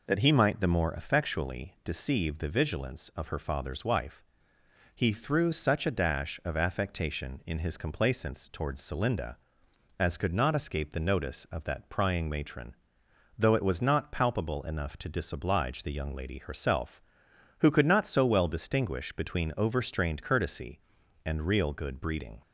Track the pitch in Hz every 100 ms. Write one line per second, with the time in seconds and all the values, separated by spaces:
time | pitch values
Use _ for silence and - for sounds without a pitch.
0 | - 98 135 147 104 - 90 85 82 82
1 | - 143 147 - 65 62 - _ - 85
2 | - 131 78 73 76 95 151 71 65 80
3 | - - 80 73 - 73 65 65 107 113
4 | 67 - _ _ _ _ _ _ - -
5 | 120 104 - 151 170 160 - 147 160 113
6 | 85 69 71 - 87 78 87 - 98 -
7 | 78 - 67 67 - 82 82 - 80 -
8 | 113 127 73 - - - 73 67 - 73
9 | 113 101 58 60 _ _ _ _ _ -
10 | 87 - 95 92 143 151 - 80 73 -
11 | 82 98 67 - - 82 - 67 - -
12 | 95 90 78 73 71 - 58 - _ _
13 | _ _ _ - 110 110 95 87 123 147
14 | - - 123 107 80 73 - 78 71 -
15 | - 82 - 71 87 95 62 - 76 71
16 | 69 67 65 65 - - 131 76 58 -
17 | _ _ _ _ _ _ 156 151 143 202
18 | - - 131 101 85 80 - 135 120 65
19 | - - 80 90 80 78 110 123 120 -
20 | 85 76 - 131 90 - 60 - _ _
21 | _ _ 80 78 80 104 78 69 71 65
22 | 80 80 62 57 _